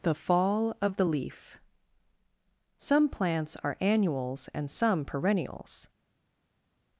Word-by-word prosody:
The 165 -3 +2
Fall 195 +8 +1
of 200 -1 0
the 190 - +2
Leaf 150 -7 -4 1.2
Some 295 +1 +4
plants 165 - -2
are 145 - -2
annuals 155 -11 0
and 145 -1 -4
some 190 -6 +3
perennials. 185 +7 -3
180 Hz, 105 wpm, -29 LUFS, 150-205 Hz, 1.2 s, Some